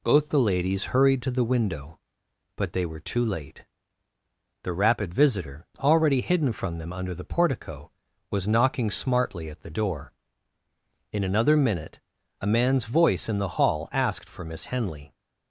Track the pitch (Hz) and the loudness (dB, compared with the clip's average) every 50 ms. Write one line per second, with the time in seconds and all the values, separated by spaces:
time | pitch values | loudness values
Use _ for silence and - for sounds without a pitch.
0 | _ 117 131 151 147 - - 143 120 107 92 90 87 92 95 98 - - - 131 | _ 4 4 4 4 2 0 2 2 2 2 0 0 0 0 0 -2 0 2 2
1 | 139 135 135 131 - 135 123 127 120 113 127 123 113 98 82 73 69 78 82 _ | 4 4 2 0 -2 -4 -2 -2 0 0 2 0 2 0 -2 -4 -8 -12 -16 _
2 | _ _ _ _ _ _ _ _ _ _ _ - 101 90 - 92 90 82 80 78 | _ _ _ _ _ _ _ _ _ _ _ -4 -4 -2 0 -2 -2 -2 -4 -8
3 | - - - 123 123 113 95 80 73 71 - - - _ _ _ _ _ _ _ | -10 -4 -2 0 0 0 -2 -4 -6 -10 -16 -20 -20 _ _ _ _ _ _ _
4 | _ _ _ _ _ _ _ _ _ _ _ _ - 92 87 87 98 110 120 - | _ _ _ _ _ _ _ _ _ _ _ _ -6 -6 -2 2 2 2 2 2
5 | 107 87 87 110 147 143 107 98 80 73 69 76 - _ _ - - 143 160 160 | -2 -4 2 2 2 2 2 -2 -4 -6 -10 -12 -16 _ _ -2 2 2 4 4
6 | 160 151 139 127 110 - 180 175 156 127 107 - - 87 85 82 80 82 87 92 | 4 2 2 0 0 0 0 2 2 0 0 -2 -4 -4 -4 -4 -6 -6 -4 -4
7 | 92 90 87 80 87 _ - - 175 160 127 - - - 76 69 69 - _ _ | -4 -4 -4 -6 -6 _ 0 0 2 2 0 -4 -6 -10 -10 -10 -12 -18 _ _
8 | _ _ _ _ _ _ - 101 90 104 107 117 123 131 - - 120 107 - - | _ _ _ _ _ _ -2 -2 0 2 2 4 2 2 2 -2 -2 0 0 0
9 | - 131 123 123 127 - - 90 80 78 76 _ _ 82 78 107 107 98 82 71 | 0 0 0 0 0 -2 -4 -8 -8 -8 -10 _ _ -6 -2 -2 0 0 -2 -4
10 | 76 - _ _ _ _ _ _ _ _ _ _ _ _ _ _ _ _ _ _ | -8 -14 _ _ _ _ _ _ _ _ _ _ _ _ _ _ _ _ _ _
11 | _ _ - 104 95 92 95 107 120 143 156 151 139 120 98 82 73 - - - | _ _ -2 -2 0 2 2 2 4 4 4 4 4 2 0 -2 -4 -10 -14 -20
12 | _ _ _ _ _ _ _ _ - 101 107 117 123 131 135 131 - 110 120 160 | _ _ _ _ _ _ _ _ 0 2 2 2 2 2 2 0 0 0 2 2
13 | 170 127 95 82 - - 104 101 101 90 - - 143 117 80 76 82 - - 135 | 4 4 2 0 0 -2 0 0 -2 -2 0 2 2 2 2 0 -6 -4 -2 -2
14 | 131 110 98 - - - - - 85 82 82 80 - - 127 127 117 92 78 73 | -2 -2 -2 -6 -12 -14 -12 -10 -8 -6 -6 -6 -6 -4 -2 -2 -2 -2 -4 -6
15 | 71 - _ _ _ _ _ _ _ _ | -12 -16 _ _ _ _ _ _ _ _